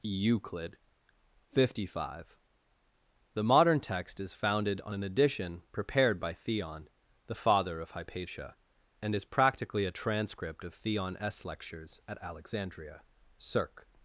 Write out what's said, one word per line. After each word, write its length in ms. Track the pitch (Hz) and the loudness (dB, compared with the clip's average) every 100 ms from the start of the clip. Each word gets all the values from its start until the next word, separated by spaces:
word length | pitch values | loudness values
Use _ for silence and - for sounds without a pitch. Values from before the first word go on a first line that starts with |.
EUCLID. 720 | 107 95 104 117 - 87 82 - _ _ _ _ _ _ _ | -2 2 4 4 0 -8 -8 -10 _ _ _ _ _ _ _
Fifty 460 | 139 127 - 95 - | 2 2 2 -6 -4
five 360 | 71 76 - _ _ _ _ _ _ _ _ _ _ | -6 -6 -14 _ _ _ _ _ _ _ _ _ _
The 80 | - | 0
modern 360 | 107 135 165 151 | 6 8 8 4
text 400 | - 92 90 - | 2 -4 -4 -8
is 140 | 95 | -8
founded 480 | - 104 104 101 98 | 0 2 2 0 -2
on 120 | - | -4
an 100 | 98 | -6
edition 600 | 98 98 143 - 90 85 _ | -2 4 4 2 -6 -8 _
prepared 480 | - - 139 127 90 | -8 0 4 4 2
by 140 | 85 | -4
Theon, 540 | 82 - 110 82 78 76 _ _ _ - | -4 -2 -2 -2 -10 -14 _ _ _ -12
the 80 | |
father 460 | 113 117 101 90 82 | 0 4 4 4 -6
of 120 | 82 | -8
Hypatia, 600 | 87 82 92 90 - 69 - _ _ _ _ | -10 -8 -8 -8 -10 -12 -14 _ _ _ _
and 120 | 107 | -2
is 100 | 101 | -2
practically 600 | - - 131 - 107 107 95 | 0 4 4 2 -4 0 -2
a 40 | |
transcript 760 | - 120 107 107 - 82 80 | -2 -2 0 -2 -6 -10 -8
of 80 | 87 | -14
Theon 440 | - 113 104 92 90 | -8 -4 -2 -2 -4
s 240 | 104 - | -6 -6
lectures 560 | 92 78 - 82 80 - - | -10 -10 -12 -12 -14 -16 -14
at 140 | 104 | -12
Alexandria 800 | 92 85 - 107 95 - 76 85 _ _ _ _ | -10 -12 -6 -6 -4 -8 -14 -16 _ _ _ _
(circ. 500 | - 117 87 - _ _ | -2 0 0 -8 _ _